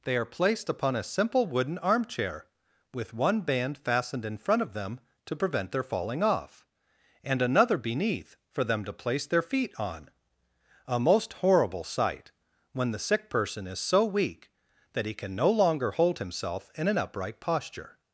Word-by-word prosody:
They 125 -1 0
are 115 - 0
placed 195 - 0
upon 135 -2 0
a 110 - -2
simple 230 - +2
wooden 135 - -1
armchair, 185 - 0 0.5
with - - -7
one 195 - +2
band 140 -4 -1
fastened 125 -2 -1
in 110 0 -5
front 215 - +2
of - - -10
them 105 +4 -7 0.3
to 160 - -5
prevent 150 - -1
their 130 -1 -1
falling 130 - -3
off, - - 0 0.6
and 135 -2 0
another 135 - +5
beneath 155 - -2
for 130 - -1
them 110 -4 -1
to - - -7
place 135 +4 -3
their 170 +1 +3
feet 255 +7 -2
on 80 -9 -6 0.8
a 125 -1 0
most 205 - +4
horrible 105 - +3
sight - - -2 0.4
when 125 -2 -1
the 110 - -4
sick 215 - 0
person 105 -3 -1
is 95 0 -8
so 195 +4 +4
weak 205 -3 -2 0.4
that 110 - -1
he 110 - -4
can 95 -2 -8
no - - +5
longer 170 - +3
hold 170 +1 +3
himself 90 -2 -6
in - - -1
an - - +3
upright - - -4
posture. - - -4
135 Hz, 175 wpm, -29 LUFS, -, 0.8 s, another